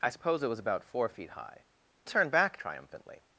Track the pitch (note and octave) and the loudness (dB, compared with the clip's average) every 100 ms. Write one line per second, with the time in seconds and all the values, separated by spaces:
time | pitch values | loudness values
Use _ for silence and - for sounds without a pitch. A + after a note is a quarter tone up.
0 | B2 - E3+ E3 C#3 A2 G#2+ F#2 - B2+ | 0 0 0 2 2 0 0 -2 -2 -2
1 | A2+ - E2 - A1+ - _ _ _ _ | -2 -2 -12 -12 -14 -16 _ _ _ _
2 | - G#3 D#3+ D#3+ F#3+ - - D2+ C2+ - | -2 2 4 4 4 -2 -10 -10 -12 -16
3 | - - _ | -16 -20 _